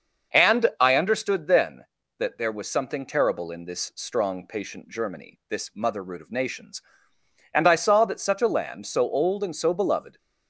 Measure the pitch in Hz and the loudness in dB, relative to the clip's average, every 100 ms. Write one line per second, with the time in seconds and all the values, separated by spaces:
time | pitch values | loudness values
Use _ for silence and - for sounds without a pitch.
0 | _ _ _ 135 180 233 226 - 127 135 | _ _ _ 4 4 4 2 2 4 4
1 | 185 214 - 196 151 175 87 64 - _ | 2 -2 0 -4 2 2 2 -8 -20 _
2 | _ _ 104 - 113 107 101 143 131 143 | _ _ -6 -2 -4 -4 -4 -4 -4 -8
3 | 131 151 123 90 85 85 85 87 - - | -4 0 0 0 -6 -8 -8 -8 -8 -10
4 | - 120 98 92 90 107 95 92 - 113 | -4 0 0 -2 -8 -8 -8 -12 -12 -6
5 | 110 87 - _ _ 104 - 101 113 101 | -6 -8 -16 _ _ -8 -8 -4 -4 -4
6 | 92 85 78 117 131 - - - _ _ | -8 -10 -6 -6 -4 -8 -14 -18 _ _
7 | _ _ _ _ _ 147 165 165 - 208 | _ _ _ _ _ 4 4 4 4 4
8 | 220 - - 196 233 135 71 67 104 143 | 4 0 -2 0 2 0 -2 -10 -4 0
9 | 123 131 175 202 196 151 160 175 185 90 | 2 2 0 -2 -4 -2 -2 0 0 0
10 | 69 _ _ _ | -2 _ _ _